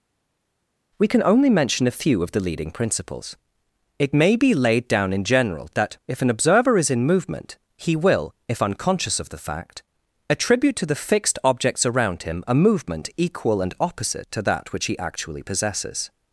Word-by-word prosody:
We 210 +1 +3
can 235 -5 +3
only 255 +9 +5
mention 135 - +3
a - - 0
few 85 - 0
of 85 - -4
the 105 - -1
leading 80 -4 -5
principles. 115 +4 -5 0.6
It 140 0 -1
may 170 +10 +5
be 260 0 +4
laid 120 -1 +2
down 100 -4 +1
in 95 0 -2
general 125 +1 +1
that, - - -2
if 130 +2 -7
an 125 - +3
observer 200 - +4
is 155 -6 +3
in 125 -1 0
movement, 180 +2 -2 0.2
he 165 -1 -2
will, 185 +4 +2 0.2
if 120 - -5
unconscious 175 - 0
of - - -11
the - - -13
fact, - - -10 0.5
attribute 250 +3 +3
to 185 - -2
the 145 -3 -3
fixed 210 -1 +1
objects 130 0 +2
around 120 -8 -1
him 85 +2 -7
a 125 - -1
movement 145 - +1
equal 120 - -1
and 90 -1 -4
opposite - - -3
to - - -4
that - - -2
which - - -3
he - - -4
actually 75 -3 -7
possesses. 100 0 -3
130 Hz, 180 wpm, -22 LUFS, -, 0.6 s, only